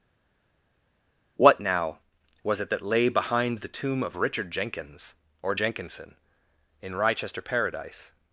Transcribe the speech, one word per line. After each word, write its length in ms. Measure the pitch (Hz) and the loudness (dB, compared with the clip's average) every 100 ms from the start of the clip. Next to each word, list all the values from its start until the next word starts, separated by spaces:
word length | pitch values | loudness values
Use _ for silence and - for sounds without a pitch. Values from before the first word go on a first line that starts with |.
| _ _ _ _ _ _ _ _ _ _ _ _ _ - | _ _ _ _ _ _ _ _ _ _ _ _ _ 8
What, 240 | 139 - | 8 8
now, 380 | 101 90 82 - _ _ _ _ | 0 0 -2 -6 _ _ _ _
was 180 | 104 101 | -2 -2
it 100 | 101 | 0
that 100 | 104 | -4
lay 280 | 98 113 123 | 0 2 4
behind 520 | 104 - 120 120 113 | 2 0 0 0 -4
the 80 | 104 | -8
tomb 340 | - 139 131 | -6 -4 -2
of 140 | 101 90 | -4 -2
Richard 340 | 110 - 92 | -2 -2 -6
Jenkins, 640 | 87 110 95 73 71 - - _ _ | -6 -6 -8 -12 -16 -20 -20 _ _
or 120 | 95 | -4
Jenkinson, 640 | 98 110 113 87 - 78 - _ _ _ _ _ _ | -2 -2 -4 -12 -12 -16 -20 _ _ _ _ _ _
in 140 | 95 | -8
Wrychester 500 | 92 110 113 104 - | 0 0 0 -6 -8
Paradise? 720 | - 123 101 80 - - - _ _ | -4 -2 -2 -4 -12 -16 -20 _ _